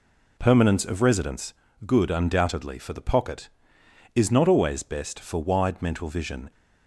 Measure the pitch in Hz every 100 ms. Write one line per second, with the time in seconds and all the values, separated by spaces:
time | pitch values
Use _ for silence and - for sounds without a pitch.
0 | _ _ _ _ 120 123 110 98 - 98
1 | 123 104 73 65 - _ _ _ 98 123
2 | 92 82 87 90 87 80 69 64 - -
3 | - 127 - 69 - _ _ _ _ _
4 | _ - 104 123 165 175 80 69 - 73
5 | 71 - - 87 76 92 92 90 87 80
6 | 82 85 76 67 65 _ _ _